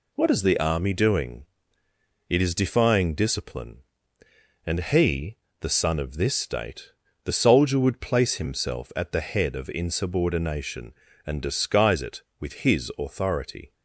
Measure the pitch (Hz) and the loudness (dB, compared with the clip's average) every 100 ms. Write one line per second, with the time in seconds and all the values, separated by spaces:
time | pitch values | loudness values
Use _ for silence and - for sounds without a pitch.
0 | _ - 320 214 95 87 80 82 98 92 | _ 0 2 4 4 2 2 2 0 2
1 | 107 95 62 60 - _ _ _ _ _ | 2 2 -2 -10 -18 _ _ _ _ _
2 | _ _ _ 87 90 85 95 120 117 104 | _ _ _ 0 0 0 0 2 4 4
3 | 87 80 107 - - 64 58 53 _ _ | 2 0 -2 -2 -8 -12 -12 -16 _ _
4 | _ _ _ _ _ _ - 82 82 156 | _ _ _ _ _ _ -4 -4 2 2
5 | 139 67 78 - _ _ 80 - 82 80 | 2 0 -8 -12 _ _ -4 -2 0 -2
6 | 67 71 110 - - 64 57 - - _ | -4 -2 -2 -2 -6 -8 -8 -14 -20 _
7 | _ _ - - 120 127 143 135 131 - | _ _ -8 2 8 8 6 2 2 0
8 | - 123 123 - 73 67 - 62 60 - | 0 0 2 -2 -6 -6 -6 -6 -8 -8
9 | 85 82 - 107 78 65 67 78 85 - | -4 -4 -2 -2 -2 -4 -8 -4 -4 -4
10 | 92 90 87 82 82 76 - 64 60 - | -2 0 0 0 -2 -4 -6 -10 -14 -20
11 | _ _ - 76 69 - - 104 107 82 | _ _ -6 -4 -4 -4 0 4 4 2
12 | 60 - _ _ 73 - 139 80 60 - | -4 -12 _ _ -12 -2 0 0 -2 -8
13 | 73 - 95 78 - - - _ | -8 -4 -2 -2 -6 -14 -18 _